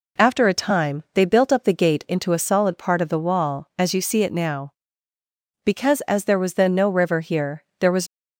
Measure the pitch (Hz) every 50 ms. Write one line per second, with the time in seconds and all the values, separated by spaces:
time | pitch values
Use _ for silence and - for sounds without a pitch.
0 | _ _ _ - 208 247 - - 240 196 180 - - - 208 175 156 147 143 147
1 | - _ _ 190 190 175 - 226 269 - 269 240 _ - 180 - 185 165 151 147
2 | - - 175 180 - 185 170 165 - - 202 196 208 196 175 - - - 175 170
3 | 170 156 170 156 160 175 185 185 160 147 139 - - _ _ - 185 175 - 185
4 | 185 - - 214 202 - - 175 170 160 147 139 139 147 _ _ _ _ _ _
5 | _ _ _ _ _ _ _ _ _ _ _ _ _ 214 202 - - 277 294 277
6 | - - 202 208 - - 202 190 185 180 - - 190 185 180 185 196 208 185 180
7 | 180 170 175 160 165 - 175 156 147 143 147 156 _ _ _ _ 185 180 180 185
8 | 175 - _ _ _ _ _